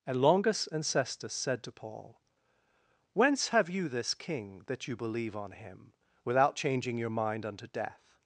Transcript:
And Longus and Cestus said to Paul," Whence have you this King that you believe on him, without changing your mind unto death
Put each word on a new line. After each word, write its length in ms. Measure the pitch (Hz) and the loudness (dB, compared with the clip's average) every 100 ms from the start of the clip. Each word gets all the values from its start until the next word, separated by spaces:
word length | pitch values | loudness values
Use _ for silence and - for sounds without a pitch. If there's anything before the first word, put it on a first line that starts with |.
| - | -2
And 120 | 127 | 4
Longus 480 | 139 185 208 - - | 6 6 4 0 -4
and 160 | 156 | -4
Cestus 500 | - 151 127 - 113 | 0 0 -2 -8 -10
said 280 | - - 120 | -6 -4 -4
to 80 | 120 | -6
Paul," 500 | - 110 110 107 - _ _ _ _ _ _ _ _ _ | -14 -14 -14 -16 -20 _ _ _ _ _ _ _ _ _
Whence 360 | 185 269 277 - | 4 4 4 4
have 200 | 233 170 | 2 2
you 180 | 190 165 | -2 -2
this 260 | 123 113 | -2 -2
King 500 | - - 147 101 95 | -6 -4 -6 -6 -12
that 220 | - 127 - | -8 -6 -6
you 80 | |
believe 400 | 110 113 113 113 | -6 -4 -4 -4
on 160 | 104 101 | -6 -10
him, 420 | 95 110 95 - _ _ _ | -12 -16 -16 -20 _ _ _
without 300 | - 127 139 | 2 6 6
changing 420 | - 147 131 123 117 | 4 0 0 0 -4
your 120 | 117 | -2
mind 360 | 113 110 110 | -2 -2 -2
unto 220 | 107 101 117 | -6 -10 -10
death 500 | 117 107 - _ _ | -6 -6 -8 _ _